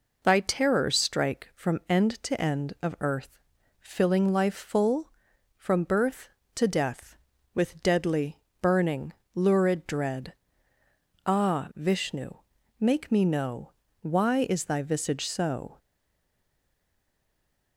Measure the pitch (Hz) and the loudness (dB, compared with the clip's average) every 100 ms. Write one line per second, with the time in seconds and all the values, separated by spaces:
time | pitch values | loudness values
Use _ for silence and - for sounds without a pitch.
0 | _ _ - 196 196 - 277 208 139 135 | _ _ 2 4 2 0 2 2 2 0
1 | - 147 139 - - _ 180 165 - 180 | 0 -2 -2 -4 -14 _ -2 -2 2 2
2 | 214 233 - 277 156 143 143 - 170 - | 2 0 -6 -2 -2 -2 -4 -6 -6 -4
3 | 147 139 - _ _ _ _ _ - - | -4 -4 -8 _ _ _ _ _ -14 -2
4 | 185 185 196 190 196 - - 208 214 269 | 2 4 2 2 0 -2 -2 0 2 0
5 | 311 _ _ _ _ _ - 185 170 196 | -4 _ _ _ _ _ -2 0 2 0
6 | 254 - - _ _ - 226 170 135 117 | 0 -4 -20 _ _ -2 0 0 -2 -6
7 | - - _ _ _ - 175 - 185 175 | -18 -20 _ _ _ -4 -4 -2 0 2
8 | 170 156 147 - _ _ 180 185 170 139 | 0 -2 -4 -8 _ _ 2 2 2 -2
9 | 143 - _ 175 190 196 185 180 - 147 | -8 -16 _ 0 2 4 2 0 -4 -4
10 | 139 131 127 - _ _ _ _ _ _ | -4 -6 -10 -18 _ _ _ _ _ _
11 | _ _ - 196 202 156 - - 156 190 | _ _ -2 0 2 0 -4 -4 -2 -2
12 | - 143 - - _ _ _ _ 220 302 | -2 -8 -10 -14 _ _ _ _ 0 0
13 | - 214 185 151 131 120 - _ _ _ | 0 2 2 2 -2 -8 -14 _ _ _
14 | 160 175 220 262 262 180 - 147 143 151 | -2 0 2 0 0 -2 -2 -4 -2 -4
15 | - 143 - - 170 127 - - _ _ | -2 -4 -4 -4 -4 -4 -8 -18 _ _
16 | _ _ _ _ _ _ _ _ _ _ | _ _ _ _ _ _ _ _ _ _
17 | _ _ _ _ _ _ _ | _ _ _ _ _ _ _